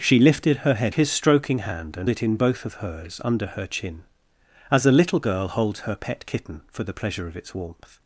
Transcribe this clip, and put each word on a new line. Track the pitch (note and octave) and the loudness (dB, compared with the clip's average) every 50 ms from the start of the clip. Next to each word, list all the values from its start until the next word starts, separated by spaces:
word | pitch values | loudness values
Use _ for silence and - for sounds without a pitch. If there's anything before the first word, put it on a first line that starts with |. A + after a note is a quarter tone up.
She | - - C3+ | 4 4 6
lifted | A#2+ B2 D#3 D3 - - D#3+ C#3 | 8 8 6 6 4 0 0 0
her | - - C#3+ B2+ | 2 2 0 0
head | G#2 A#2+ G#2+ - | 2 0 0 2
his | D#3 D3+ C#3+ | 0 0 0
stroking | - - - D#3 D3 C#3+ C#3+ - C3+ B2 | -2 0 4 4 4 4 2 0 -4 -4
hand | F#2+ G#2 F2+ E2 D#2+ D#2 - | -4 -6 -8 -8 -10 -10 -8
and | - F#2 A#2+ | -4 -2 -2
it | A#2 - | -2 0
in | A#2+ A2+ A2 | 0 -2 2
both | G#2 B2+ B2 B2 - - | 2 2 2 2 0 -6
of | A2+ - - A2 | -12 -10 -8 -10
hers | F#2 D#2+ D#2+ D#2+ E2 - - - | -8 -8 -10 -12 -14 -14 -6 -2
under | A#2+ A#2+ A2 G2+ | -2 -2 -2 -2
her | F2+ - G#2+ F#2+ | -6 -6 -10 -8
chin, | F#2 - - - F#2 D#2+ D#2+ - _ _ _ _ _ _ _ _ _ _ _ - - | -8 -8 -8 -8 -8 -10 -12 -18 _ _ _ _ _ _ _ _ _ _ _ -4 0
as | C#3 C3+ C3+ | 0 4 6
a | C#3 | 6
little | B2+ D3 F3 F3 - D#3+ | 6 6 6 4 0 0
girl | - A2+ F#2 F#2 F#2+ | 0 0 0 0 -2
holds | F#2 - A2+ A2+ G#2+ G2+ - | -2 0 0 0 0 -2 -6
her | - A#2 G2+ | -6 -8 -8
pet | - - - B2 - - | -6 -6 -8 -8 -8 -8
kitten | - - A#2+ - - D#2+ D#2 _ _ | -8 -8 -8 -6 -8 -14 -14 _ _
for | - - G2 | -10 -8 -8
the | F#2 F#2 | -6 -6
pleasure | - - G#2+ F#2+ - F2 | -4 -6 -4 -4 -4 -8
of | E2+ E2 | -8 -10
its | F2+ - - - | -12 -14 -10 -8
warmth. | F#2+ F2+ E2 E2 _ - - - _ _ | -8 -8 -8 -12 _ -20 -20 -20 _ _